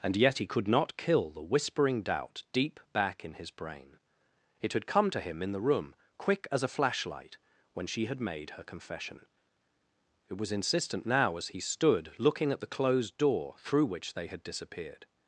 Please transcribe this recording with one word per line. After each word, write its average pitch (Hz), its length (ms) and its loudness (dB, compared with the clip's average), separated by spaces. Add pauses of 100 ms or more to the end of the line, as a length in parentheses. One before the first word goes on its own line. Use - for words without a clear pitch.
And 98 140 0
yet 135 220 6
he 107 60 0
could 98 220 0
not 123 300 4
kill 127 320 2
the 78 140 -10
whispering 131 580 2
doubt 82 420 -4 (100)
deep 139 260 0 (140)
back 98 320 0
in 80 80 -10
his 85 180 -12
brain. 71 460 -12 (640)
It 110 120 -4
had 110 140 -2
come 202 240 4
to 101 100 -2
him 85 220 -6
in 98 80 -2
the 98 100 -4
room, 104 340 0 (220)
quick - 340 -2
as 139 120 0
a 127 60 -2
flashlight, 85 680 -2 (360)
when 92 140 -4
she 113 180 -2
had 127 160 -6
made 78 300 -6
her 82 120 -14
confession; - 640 -10 (1040)
it 95 80 -6
was 104 160 -4
insistent 101 520 -2
now 120 300 2
as 85 140 -8
he 95 100 -12
stood 95 580 2
looking 143 360 4
at - 80 -4
the - 120 -8
closed 127 440 0
door 98 420 0
through 143 280 2
which 87 260 -6
they 87 140 -6
had 87 140 -10
disappeared. 80 640 -10 (240)